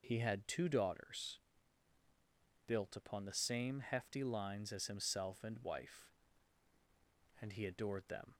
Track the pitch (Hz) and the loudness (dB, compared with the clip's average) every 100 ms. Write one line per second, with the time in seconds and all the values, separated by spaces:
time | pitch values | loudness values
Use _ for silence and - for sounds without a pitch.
0 | - 117 117 101 - - 175 135 95 85 | 2 4 4 2 0 2 6 6 6 2
1 | - - - - _ _ _ _ _ _ | -8 -6 -6 -8 _ _ _ _ _ _
2 | _ _ _ _ _ _ - 113 98 107 | _ _ _ _ _ _ 0 2 2 -6
3 | - 101 98 - - 120 123 135 123 127 | -4 -4 -2 -2 0 2 0 -2 0 -2
4 | - 139 131 113 98 101 104 101 - 101 | -2 -2 0 0 0 -2 -4 -4 -4 -2
5 | - 101 95 98 110 110 92 71 - - | 0 0 0 -2 -6 -4 -2 -2 -4 -14
6 | - _ _ _ _ _ _ _ _ _ | -18 _ _ _ _ _ _ _ _ _
7 | _ _ - - 107 98 98 90 104 98 | _ _ -20 -10 -6 -2 -4 0 0 0
8 | - - - | -2 -6 -6